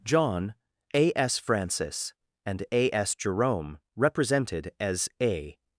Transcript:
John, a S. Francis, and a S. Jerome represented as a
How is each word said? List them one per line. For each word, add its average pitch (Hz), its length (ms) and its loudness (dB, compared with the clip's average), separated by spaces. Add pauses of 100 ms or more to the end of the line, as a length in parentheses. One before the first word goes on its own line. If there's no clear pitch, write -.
John, 110 520 0 (400)
a 156 200 6
S. 127 220 0
Francis, 90 760 -2 (320)
and 98 260 -4
a 123 200 4
S. 104 240 -2
Jerome 95 640 -2 (160)
represented 120 840 0
as 95 300 -2 (120)
a 85 380 -2 (200)